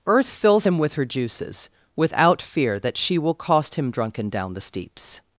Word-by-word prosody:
Earth 260 +1 +4
fills 210 -3 +3
him 190 -4 +2
with 150 -1 0
her 140 -3 -2
juices, 125 -3 -7 0.3
without 165 +2 +4
fear 120 -10 -2
That 125 - -4
she 180 -2 +1
will 165 +1 0
cost 155 -2 0
him 135 -7 -2
drunken 110 -2 -4
down 95 -3 -5
the 95 - -10
steeps. 95 -2 -11
150 Hz, 190 wpm, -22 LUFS, 115-170 Hz, 0.3 s, Earth